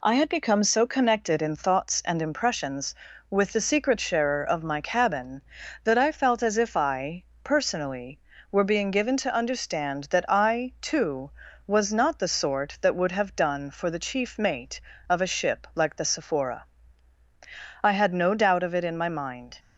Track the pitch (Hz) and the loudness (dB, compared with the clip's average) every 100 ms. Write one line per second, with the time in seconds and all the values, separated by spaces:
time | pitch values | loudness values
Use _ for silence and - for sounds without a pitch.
0 | 214 247 311 330 - 208 202 220 240 269 | 4 2 2 0 2 2 4 2 2 2
1 | 240 220 - 156 156 156 190 185 - - | 2 2 0 0 0 -2 2 2 0 -4
2 | - 170 160 147 240 233 139 139 - - | -2 -2 -2 -2 -2 -2 -6 -6 -8 -10
3 | - - _ 196 196 226 - 302 277 233 | -20 -20 _ 0 0 0 0 0 2 0
4 | - 165 147 143 147 165 160 151 - 233 | 0 2 2 0 0 -2 -2 -4 -2 0
5 | 240 147 127 135 - - - - 220 233 | 2 0 -8 -14 -16 -18 -18 -4 2 4
6 | 285 - 262 240 226 214 233 175 143 131 | 2 2 0 2 0 0 0 0 0 -2
7 | 139 175 - - - 294 - 175 143 131 | -6 -10 -16 -18 0 0 0 -4 -6 -6
8 | 123 - _ - - 196 196 214 196 196 | -10 -16 _ -20 -2 0 2 2 2 0
9 | 214 269 269 233 233 254 - 160 143 139 | 2 0 0 -2 -2 -4 -4 -2 -2 -4
10 | 139 180 - 196 214 233 254 - - 311 | 0 0 2 2 4 0 -6 -10 -4 0
11 | 170 135 139 - - - - 208 208 214 | 0 -4 -10 -16 -20 -18 0 2 2 2
12 | 285 320 180 - 151 139 143 - 185 175 | 2 2 -2 0 0 -2 -4 0 2 2
13 | 180 185 196 - 156 143 143 - 175 165 | 0 0 -4 0 0 0 -8 -6 -4 -4
14 | - 262 247 - 208 131 123 - - - | -6 -4 -4 -2 -2 -2 -8 -16 -16 -20
15 | - 175 185 - 165 - - 165 156 - | -2 0 0 0 -2 -2 -6 -2 -2 0
16 | 175 - - 151 131 117 - _ - _ | -4 -4 -2 -2 -2 -6 -14 _ -20 _
17 | _ _ _ _ - - - - 208 196 | _ _ _ _ -20 -18 -18 -2 0 4
18 | 208 180 175 214 202 180 175 175 170 165 | 2 2 2 4 4 4 0 -2 -2 -4
19 | 170 156 135 123 123 - _ | -4 -4 -6 -10 -16 -20 _